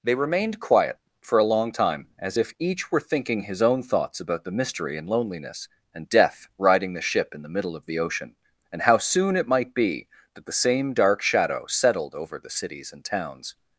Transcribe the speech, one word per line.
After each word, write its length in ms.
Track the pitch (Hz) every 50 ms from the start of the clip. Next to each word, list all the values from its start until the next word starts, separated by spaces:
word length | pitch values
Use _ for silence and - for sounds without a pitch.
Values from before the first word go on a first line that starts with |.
| -
They 120 | 120 123
remained 440 | 131 143 151 170 185 214 220 214 -
quiet 380 | - - 120 - - - - _ _ _ _ _
for 180 | _ - 120
a 60 | 110 107
long 280 | 107 110 110 113 117
time, 360 | - - 107 87 78 73 - _ _
as 220 | - - 95 98
if 160 | 117 110 - -
each 320 | _ 165 180 185 180 - -
were 120 | 175 156
thinking 400 | - _ 160 143 123 - 117 104
his 200 | 90 101 95 92
own 200 | 113 117 127 131
thoughts 380 | 127 - 107 92 73 - - -
about 260 | 90 82 85 82 _
the 60 | 92
mystery 440 | 92 113 - - - - 85 71 76
and 140 | 78 78 90
loneliness 580 | 110 120 120 104 90 82 73 62 - - - _ _ _ _ _ _
and 140 | 85 80
death 400 | _ - 113 92 76 - - - _ _
riding 360 | - 98 95 92 95 95 92 90
the 80 | 85
ship 320 | - - - - 78 - -
in 80 | 76
the 80 | 73 76
middle 260 | 85 98 98 90 82
of 100 | 78 _
the 120 | - 80
ocean, 380 | 80 82 85 - - - 60 _ _ _ _ _ _ _ _
and 100 | - 87
how 140 | - 120 117
soon 400 | 107 - - - 185 190 196 185
it 120 | 185 -
might 260 | 117 131 131 123 123 _
be 340 | 127 117 95 76 60 - _ _ _ _ _ _
that 100 | - _
the 60 | -
same 420 | - - - 123 123 131 135 139 127
dark 280 | 117 101 98 101 -
shadow 440 | - - - 107 87 80 69 62 -
settled 480 | - - - - 123 107 87 76 67 -
over 260 | 71 82 - 80 69
the 100 | _ -
cities 440 | - - 98 85 76 71 71 - 73
and 100 | 73 _
towns. 520 | - 104 95 85 73 67 65 - - - _ _ _ _